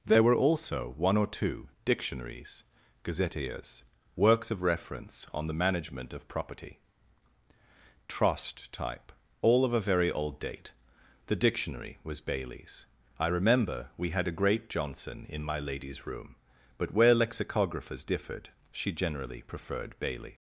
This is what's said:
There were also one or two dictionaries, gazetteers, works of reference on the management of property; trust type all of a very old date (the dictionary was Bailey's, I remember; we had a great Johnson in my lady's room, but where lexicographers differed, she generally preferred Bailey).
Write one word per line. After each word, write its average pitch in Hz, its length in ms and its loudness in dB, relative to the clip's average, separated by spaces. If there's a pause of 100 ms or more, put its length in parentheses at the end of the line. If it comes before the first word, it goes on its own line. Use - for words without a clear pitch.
There 113 180 6
were 120 120 6
also 98 600 2
one 90 180 4
or 104 120 4
two 69 420 -4 (160)
dictionaries, 60 760 -2 (400)
gazetteers, 78 800 -4 (320)
works 113 360 4
of 95 100 -4
reference 82 720 -2
on 80 140 -4
the 80 60 -4
management 80 580 -2
of 71 160 -12
property; - 520 -8 (1300)
trust - 640 0
type - 400 -6 (300)
all 123 220 6
of 120 100 2
a 117 60 2
very 92 300 4
old 73 300 -2
date - 320 -10 (560)
(the 104 80 2
dictionary 67 680 -2
was 78 180 -6
Bailey's, 65 640 -6 (340)
I 82 80 0
remember; 87 720 2
we 87 120 -2
had 90 160 0
a 90 60 -2
great 98 380 2
Johnson 65 600 -4
in 76 140 -6
my 76 160 -2
lady's 69 460 -8
room, 58 300 -8 (420)
but 87 160 -4
where 117 200 8
lexicographers 95 920 0
differed, - 440 -4 (220)
she - 200 -4
generally 69 500 -2
preferred 62 580 -8
Bailey). 60 400 -6 (180)